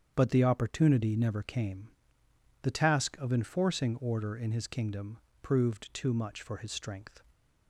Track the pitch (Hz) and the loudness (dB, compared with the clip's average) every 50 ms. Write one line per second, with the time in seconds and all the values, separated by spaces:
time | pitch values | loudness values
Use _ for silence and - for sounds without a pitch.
0 | _ _ _ - 131 113 - 127 127 127 123 - 120 - - - 160 151 139 120 | _ _ _ 2 2 4 6 4 6 4 4 2 0 -4 2 4 6 6 6 6
1 | 107 110 107 110 117 117 101 104 104 - - 127 110 98 95 95 104 110 _ _ | 4 2 2 2 2 0 0 -2 -8 -4 -4 -2 -2 -2 -4 -10 -14 -16 _ _
2 | _ _ _ _ _ _ _ _ _ _ _ _ - 135 127 - 156 156 151 139 | _ _ _ _ _ _ _ _ _ _ _ _ -4 -4 0 2 4 4 4 2
3 | - - - - 139 120 127 120 110 - - 180 185 185 175 - 135 120 113 120 | 0 -4 -6 -6 -2 0 0 0 0 0 -2 0 0 0 0 0 -2 -2 -2 -2
4 | 131 120 117 113 107 104 107 120 120 110 113 117 - - - 131 113 107 101 101 | -2 -2 -2 -2 -2 -4 -6 -4 -4 -2 -2 -2 -4 -6 -4 -4 -4 -4 -4 -6
5 | 101 104 113 - _ _ _ _ - - 139 131 123 120 110 - - - _ - | -8 -10 -12 -16 _ _ _ _ -4 0 2 2 2 2 -2 -4 -14 -14 _ -4
6 | - 135 120 113 113 104 - - - - 107 - - 107 - - - 110 101 95 | -2 -2 0 0 -2 -4 -8 -14 -10 -10 -10 -10 -8 -10 -10 -10 -8 -10 -12 -12
7 | 110 - _ - _ _ _ _ _ _ _ _ _ | -14 -18 _ -20 _ _ _ _ _ _ _ _ _